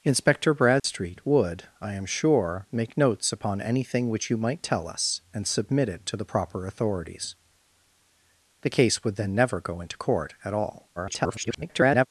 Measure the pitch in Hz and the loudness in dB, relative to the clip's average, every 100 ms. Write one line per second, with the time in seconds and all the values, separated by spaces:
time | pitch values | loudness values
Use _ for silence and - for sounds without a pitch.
0 | 156 131 - 147 160 147 123 135 - - | 2 2 2 4 2 4 4 4 0 -6
1 | 90 92 - 143 90 85 - _ 101 98 | -8 -6 2 2 2 -4 -14 _ -8 -8
2 | 95 - 156 143 85 90 - 117 113 - | -6 -2 4 4 2 -6 -6 -4 -4 2
3 | 139 101 - 107 107 98 113 123 127 123 | 2 2 -4 -4 -4 -4 0 -2 0 -2
4 | 123 110 - 117 113 156 - 104 82 - | 0 -2 -2 -2 -2 -4 -2 -2 -2 -6
5 | - - _ 107 98 - 107 135 120 90 | -4 -4 _ -8 -2 -4 0 0 0 -4
6 | - 101 104 107 90 95 92 - 110 95 | -8 -8 -2 -2 -2 -6 -8 -2 -2 -2
7 | 82 87 - - _ _ _ _ _ _ | -6 -12 -14 -14 _ _ _ _ _ _
8 | _ _ _ _ _ _ 135 - 117 - | _ _ _ _ _ _ -2 4 4 4
9 | 117 101 101 98 123 90 92 87 85 - | -4 -2 -2 2 2 0 -6 -10 -10 -6
10 | - 101 73 - 98 107 104 - _ - | -2 -2 -2 -8 -6 -4 -4 -8 _ -10
11 | 95 - 127 - - - 170 - 139 139 | -8 -2 -4 -2 -8 -8 -8 2 4 4
12 | 131 | 4